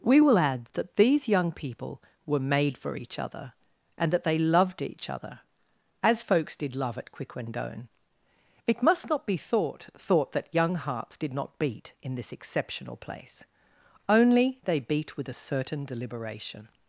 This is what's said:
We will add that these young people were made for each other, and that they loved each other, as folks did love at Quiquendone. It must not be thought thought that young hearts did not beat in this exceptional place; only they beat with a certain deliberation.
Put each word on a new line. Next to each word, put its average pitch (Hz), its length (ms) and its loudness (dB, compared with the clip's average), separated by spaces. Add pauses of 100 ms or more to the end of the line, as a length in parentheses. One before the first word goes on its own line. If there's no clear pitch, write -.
We 262 160 6
will 294 200 8
add 135 360 0
that - 220 -4
these 269 320 4
young 180 240 2
people 131 500 -10 (240)
were 147 140 0
made 143 380 0
for 139 180 -8
each - 220 -10
other, 127 340 -8 (460)
and 160 140 2
that 175 120 0
they 160 140 2
loved 170 420 4
each - 300 -8
other, - 300 -10 (640)
as 220 200 2
folks 170 340 0
did 139 180 -6
love 127 220 -4
at - 160 -12
Quiquendone. 117 760 -10 (800)
It 226 160 0
must - 280 2
not 302 160 -2
be 196 100 0
thought - 640 -4
thought 160 340 2
that - 220 -6
young 165 220 2
hearts 131 420 -6
did 139 160 -6
not 139 240 -8
beat 127 340 -4 (100)
in 131 120 -6
this 123 180 -8
exceptional - 640 -8
place; - 480 -16 (640)
only 240 560 6
they 160 160 0
beat 147 380 -4
with 139 100 -6
a 123 60 -10
certain 143 500 -4
deliberation. 117 880 -10 (180)